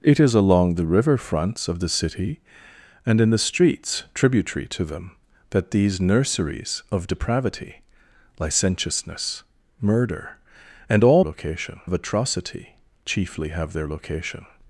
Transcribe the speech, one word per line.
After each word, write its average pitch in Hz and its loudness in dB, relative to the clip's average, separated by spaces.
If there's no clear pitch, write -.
It 147 4
is 139 6
along 90 6
the 85 -2
river 120 4
fronts 90 -4
of 87 -4
the 87 -4
city, 92 -4
and 113 4
in 113 4
the 113 4
streets - 0
tributary 113 0
to - -4
them, 82 -8
that 95 0
these 101 2
nurseries 95 0
of 90 -4
depravity, - -4
licentiousness, - -4
murder, 110 -2
and 107 4
all 151 6
location 78 -6
of 87 -6
atrocity, - -6
chiefly 80 -4
have 80 -6
their 78 -6
location. 78 -10